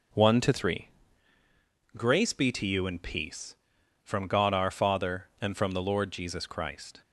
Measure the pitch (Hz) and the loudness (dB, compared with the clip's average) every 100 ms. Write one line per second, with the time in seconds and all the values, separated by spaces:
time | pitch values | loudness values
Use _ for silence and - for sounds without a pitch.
0 | _ - 107 120 - 127 92 - - _ | _ 6 6 6 2 0 -2 -4 -10 _
1 | _ _ _ _ _ _ _ _ _ 110 | _ _ _ _ _ _ _ _ _ -4
2 | 117 160 233 - 131 - 101 95 92 87 | 2 2 2 0 0 0 0 0 -2 -6
3 | - - 78 - - - _ _ _ _ | -8 -8 -8 -12 -16 -18 _ _ _ _
4 | - 104 95 104 101 98 95 - 101 98 | -6 -6 0 2 4 2 0 2 2 2
5 | 95 90 - _ 101 95 98 92 92 101 | -2 -4 -10 _ -6 -2 -2 0 0 0
6 | 101 - 87 85 - - 78 69 - - | -2 -6 -8 -8 -8 -6 -6 -8 -18 -20
7 | _ | _